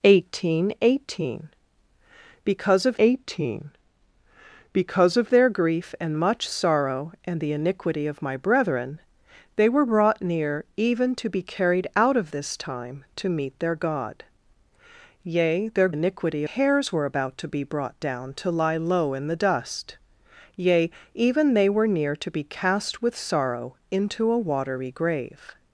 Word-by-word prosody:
Eighteen 185 -1 +5
eighteen 270 +4 0 0.9
Because 195 +1 +3
of 255 - +1
eighteen 255 +4 +1 1.0
Because 180 +1 +3
of 235 - +2
their 250 +1 +7
grief 170 -4 -1
and 155 -2 -3
much 205 +7 +1
sorrow, 145 -3 0
and 170 -2 -4
the 150 -1 -2
iniquity 160 -1 -2
of 150 +1 -7
my 135 -1 -4
brethren, 155 - +1 0.5
they 215 +1 +6
were 290 +4 +4
brought 215 -3 +3
near 155 -4 -2
even 240 +4 +1
to 225 - -4
be 190 -3 -3
carried 180 0 0
out 245 +5 +5
of 185 -10 0
this 145 0 -5
time 130 +2 -9
to 190 - -3
meet 140 -6 -4
their 165 0 -1
God; 160 -2 -5 1.0
yea, 170 +3 +1
their 190 -3 +3
iniquity 160 -1 -2
hairs 275 - +1
were 155 -3 0
about 135 -2 -3
to 160 - -7
be 145 -1 -4
brought 140 -2 -6
down 130 -2 -6
to 180 - -3
lie 160 -1 +1
low 165 -4 0
in 135 +2 -6
the 165 - -2
dust; 195 +3 -2 0.6
yea, 175 -2 +3 0.2
even 255 +3 +3
they 200 -1 +5
were 215 +2 +3
near 150 -7 0
to - - -7
be 155 -3 -5
cast 190 +8 -2
with 235 0 0
sorrow 130 -5 -2 0.2
into 205 +4 0
a 235 - +2
watery 135 - -3
grave. 165 -5 -4
170 Hz, 150 wpm, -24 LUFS, 150-210 Hz, 1.0 s, their